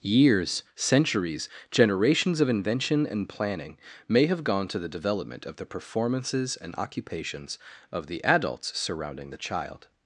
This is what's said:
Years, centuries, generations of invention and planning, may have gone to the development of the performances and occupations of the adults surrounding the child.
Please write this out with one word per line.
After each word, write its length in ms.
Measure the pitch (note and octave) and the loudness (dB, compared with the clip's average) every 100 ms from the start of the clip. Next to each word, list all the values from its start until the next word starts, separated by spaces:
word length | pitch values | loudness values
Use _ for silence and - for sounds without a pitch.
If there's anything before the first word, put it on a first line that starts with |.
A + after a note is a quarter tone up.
Years, 600 | G2 A#2 C#3+ G2+ E2+ - - - | 4 6 8 6 2 -6 -8 -6
centuries, 720 | - C3 D#3 A2 F2 D2+ - - - | 4 4 4 0 -2 -4 -10 -14 -2
generations 680 | - A2+ F#2+ A2+ D#3 F#3 D#3+ | 6 6 6 4 4 0 2
of 80 | C3 | 2
invention 580 | A2 F#2+ B2 - D3+ D3 | 2 0 -2 0 0 2
and 220 | G#2+ F#2+ | -2 -4
planning, 480 | - G#2 F#2 D2 - - - - | -4 -4 -4 -8 -16 -20 -20 2
may 200 | A2+ D3+ | 4 4
have 180 | F3+ C3+ | 2 0
gone 200 | G2 F#2+ | 0 -2
to 100 | G2+ | -4
the 80 | E2+ | -6
development 580 | E2+ F#2+ G2+ B1 A#1+ - | -4 -2 -2 -4 -10 -12
of 120 | D2+ | -10
the 80 | - | -10
performances 920 | - - A2+ A#2+ B2+ B2+ C3 B2+ - | -10 -6 -2 0 -2 -2 -4 -4 -6
and 180 | E2+ - | -8 -8
occupations 800 | - - - E2 D#2 D2 C#2+ - - - _ | -6 -8 -8 -8 -8 -10 -12 -14 -16 -20 _
of 140 | F2+ | -8
the 180 | D2+ G#2+ | -6 -4
adults 540 | - E3 G2 B1 - - | 2 2 0 -6 -8 -8
surrounding 540 | - D#2+ D2+ C#2 C#2 | -6 -4 -6 -8 -12
the 120 | C#2+ | -12
child. 440 | - F#2 - - - _ | -6 -6 -6 -12 -20 _